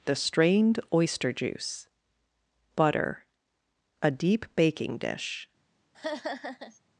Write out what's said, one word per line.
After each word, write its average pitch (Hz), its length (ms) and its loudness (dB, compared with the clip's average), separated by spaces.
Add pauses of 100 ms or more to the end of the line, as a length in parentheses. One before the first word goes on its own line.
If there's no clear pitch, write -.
The 139 100 0
strained 202 640 4 (120)
oyster 165 400 2
juice. - 560 -6 (880)
Butter - 500 0 (760)
a 156 80 2
deep 170 460 0
baking 156 420 0
dish. - 500 -8 (1500)